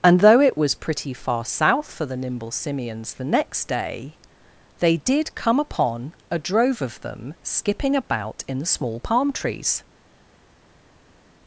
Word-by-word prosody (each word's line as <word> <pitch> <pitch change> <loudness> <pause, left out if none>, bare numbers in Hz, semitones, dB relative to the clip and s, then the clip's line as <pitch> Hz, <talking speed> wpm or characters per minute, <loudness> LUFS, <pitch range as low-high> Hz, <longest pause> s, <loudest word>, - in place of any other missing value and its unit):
And 180 0 +8
though 215 +6 +9
it 275 -3 +5
was 150 -2 +3
pretty 150 -4 -5
far 115 -2 -3
south 205 - +2
for 155 - -5
the 130 -2 -7
nimble 125 -3 -6
simians, 120 -6 -5
the 130 - -8
next 165 - 0
day - - -5 0.6
they 165 -1 +4
did 280 - 0
come 230 +4 +2
upon 125 - -2 0.2
a 170 - 0
drove 230 - +1
of 120 -2 -5
them 130 +8 -10
skipping 270 +7 0
about 110 - -3
in 135 -1 -4
the 145 - -5
small 120 -9 0
palm 245 - +1
trees. - - -1
155 Hz, 150 wpm, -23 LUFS, -, 0.6 s, though